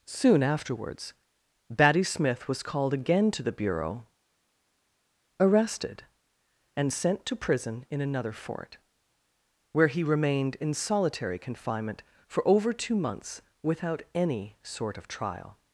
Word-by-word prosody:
Soon 245 - +5
afterwards 135 -5 -3 0.6
Batty 150 +8 +7
Smith 135 -9 -1
was 135 -1 -3
called 140 -1 -1
again 170 +10 +3
to 155 - -5
the 115 - -1
bureau, 100 +2 -4 1.3
arrested, 210 +4 +3 0.7
and 140 -1 +1
sent 180 +9 0
to 255 - -2
prison 125 - -2
in 145 -1 -3
another 130 -5 -3
fort, 110 - -11 0.9
where 160 +1 +6
he 170 +3 -2
remained 145 -4 +1
in 150 +1 -3
solitary 160 - -1
confinement 110 -1 -6 0.2
for - - -2
over 210 +5 +6
two 235 0 -2
months 185 -6 -4 0.2
without 160 0 -2
any 120 - -2
sort - - -6
of - - -15
trial. - - -8
145 Hz, 125 wpm, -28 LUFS, 125-175 Hz, 1.3 s, Batty